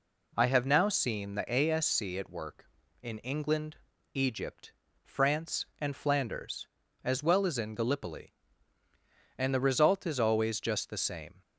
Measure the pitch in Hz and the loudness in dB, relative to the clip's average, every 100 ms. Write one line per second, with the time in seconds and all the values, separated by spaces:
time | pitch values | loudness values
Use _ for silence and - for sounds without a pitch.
0 | _ _ _ - 123 131 131 147 208 - | _ _ _ 0 4 4 4 2 4 0
1 | - 107 101 101 98 123 156 160 156 - | -2 -2 -4 -4 -2 0 2 0 0 -2
2 | 98 92 98 85 78 - - _ _ _ | -2 -4 -6 -8 -8 -10 -20 _ _ _
3 | 120 110 127 147 151 156 151 - _ _ | -10 -8 -6 -4 0 0 -2 -12 _ _
4 | _ 139 135 110 82 _ - _ _ _ | _ 0 0 0 -6 _ -20 _ _ _
5 | _ - 139 151 165 - - _ 147 135 | _ 0 2 2 -4 -8 -8 _ -6 -2
6 | 143 143 120 78 - - - _ _ _ | 0 0 0 -6 -8 -12 -14 _ _ _
7 | 127 131 151 190 196 127 110 110 117 139 | -2 0 2 2 2 -2 -4 -2 0 0
8 | 87 76 78 _ _ _ _ _ _ _ | -4 -8 -12 _ _ _ _ _ _ _
9 | _ _ _ - 135 131 135 131 156 196 | _ _ _ -4 0 2 2 6 4 4
10 | 175 131 110 110 110 110 - 107 - 104 | -2 0 2 4 2 -2 -2 -2 -4 -6
11 | - 85 78 85 _ | -6 -6 -10 -18 _